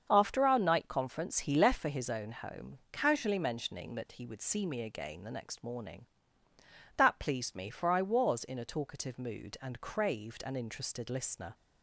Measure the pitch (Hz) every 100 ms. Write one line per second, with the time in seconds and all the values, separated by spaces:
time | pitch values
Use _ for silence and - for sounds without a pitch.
0 | - 202 208 262 269 262 175 165 - 139
1 | 131 - 170 - - 143 226 - 156 135
2 | 123 113 107 113 - - - - _ -
3 | 294 302 214 202 143 117 - 90 - 117
4 | - - 120 110 - 208 190 127 110 95
5 | 76 82 101 123 - - 120 120 101 -
6 | - _ _ _ _ _ - - - -
7 | 269 - - 127 120 92 95 - 170 180
8 | 190 233 226 120 - 127 117 156 143 -
9 | 135 123 123 104 101 - 131 127 - -
10 | 208 113 107 - - 135 117 - 127 -
11 | 117 127 - - 87 - _ _